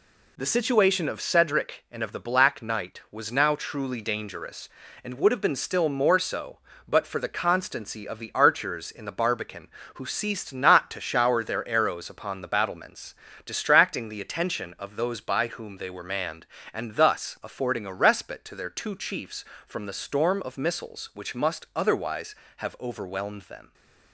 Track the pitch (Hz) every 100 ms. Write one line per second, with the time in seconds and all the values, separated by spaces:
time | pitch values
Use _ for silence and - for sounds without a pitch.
0 | _ _ _ - 135 247 233 233 190 185
1 | 151 107 - 170 165 147 - - _ 117
2 | 110 107 117 127 135 - 113 110 90 -
3 | - 110 107 127 151 151 - 143 135 123
4 | 107 107 104 90 78 - - - - -
5 | 127 123 190 233 180 135 - 185 160 139
6 | 143 180 - 90 69 - _ - - 156
7 | - 147 120 - 175 185 185 120 107 110
8 | 101 110 113 127 147 147 101 85 - -
9 | 107 95 117 117 110 85 - - - -
10 | 131 - 208 202 - 131 143 175 - 110
11 | - 131 120 117 107 101 - 113 107 87
12 | - 95 104 95 92 104 107 85 - -
13 | - - - - - 117 - 151 175 131
14 | 113 107 98 - 180 - 87 90 101 104
15 | 120 117 - 101 120 - 107 95 95 92
16 | 87 98 87 80 - - - - 117 110
17 | 156 - - - - - 127 123 101 95
18 | 170 233 - 73 - 95 90 - 214 196
19 | - 185 95 - - - - 117 101 -
20 | - 143 165 196 131 - 151 - - -
21 | - - 101 120 151 165 - - 196 127
22 | 80 80 82 - - - 98 - 123 110
23 | 92 95 104 104 - 53 53 _ _ _
24 | _